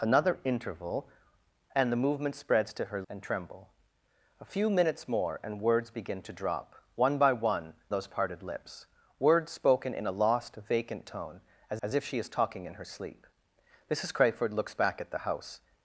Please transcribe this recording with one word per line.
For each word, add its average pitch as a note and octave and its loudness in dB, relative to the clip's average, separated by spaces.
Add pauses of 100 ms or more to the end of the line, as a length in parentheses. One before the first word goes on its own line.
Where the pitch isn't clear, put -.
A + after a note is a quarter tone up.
Another D3+ 2
interval, G#2 -4 (680)
and B2+ 2
the A#2+ 0
movement C#3+ -2
spreads A2 0
to A2+ -4
her G2 -6
and G2 -10
tremble. F#2+ -6 (720)
A - -14
few G#3 -2
minutes F3+ 2
more, F#2 0
and G#2 -6
words A#2 4
begin G2 -6
to F2+ -12
drop, F2 -4 (200)
one C3+ 2
by C#3 6
one, G2+ 0 (180)
those G2 0
parted F2+ -4
lips - -10 (340)
words D#3+ 4
spoken C3 4
in G#2 -4
a F#2+ 0
lost, G#2+ 2 (100)
vacant A#2 -2
tone, F2 -10 (280)
as A2 -4
as G#2+ -4
if C#3 2
she - -4
is G#2+ -2
talking G#2 -2
in E2 -10
her F#2+ -12
sleep. - -10 (640)
Missus - -4
Crayford A#2 2
looks G#2+ -2
back G2 0
at F2 -8
the - -6
house. - -6 (220)